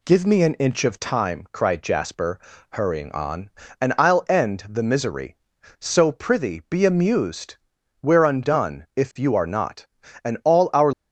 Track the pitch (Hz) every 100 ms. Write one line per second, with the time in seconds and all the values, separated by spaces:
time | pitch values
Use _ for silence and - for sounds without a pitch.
0 | - 180 190 208 165 - 135 - 127 -
1 | - 123 95 80 92 - 104 85 - 82
2 | 78 - 85 90 - - _ - 98 78
3 | 73 - 73 82 98 - - - 127 127
4 | 160 180 - 185 113 98 104 110 113 139
5 | 127 69 65 _ _ _ - _ - -
6 | 160 - - 240 120 82 _ 175 196 175
7 | 180 233 95 - - - _ _ _ _
8 | 139 165 156 131 131 151 92 69 80 -
9 | 131 - 139 104 85 107 92 - _ _
10 | - - 120 113 156 170 185 143 147 135
11 | _